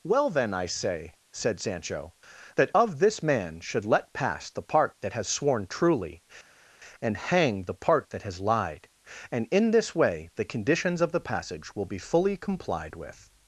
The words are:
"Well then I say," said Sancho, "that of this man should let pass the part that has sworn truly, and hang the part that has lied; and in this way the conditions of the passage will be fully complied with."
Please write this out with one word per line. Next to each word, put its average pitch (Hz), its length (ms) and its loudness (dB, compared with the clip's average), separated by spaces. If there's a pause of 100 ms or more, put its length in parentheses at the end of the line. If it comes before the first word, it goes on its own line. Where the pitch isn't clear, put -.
"Well 262 280 2
then 127 200 2
I 92 140 0
say," 85 480 -4 (180)
said - 280 -2
Sancho, 87 560 -6 (400)
"that 143 200 4
of 202 240 4
this 208 240 4
man 95 380 0
should 101 260 -4
let - 260 2
pass 101 380 -4
the - 100 -8
part 135 400 2
that 98 140 -6
has 107 160 -4
sworn 123 400 0
truly, 101 560 0 (760)
and 110 160 0
hang 127 460 2
the - 120 -6
part - 360 2
that - 140 -10
has 92 160 -10
lied; 98 480 0 (420)
and 113 220 -2
in 220 180 4
this 214 240 2
way 90 400 2
the 107 160 -2
conditions 160 520 0
of 170 100 0
the 175 80 -2
passage 87 560 -6
will 101 100 -2
be 95 140 -8
fully 190 360 2
complied 85 600 -6
with." - 340 -14 (180)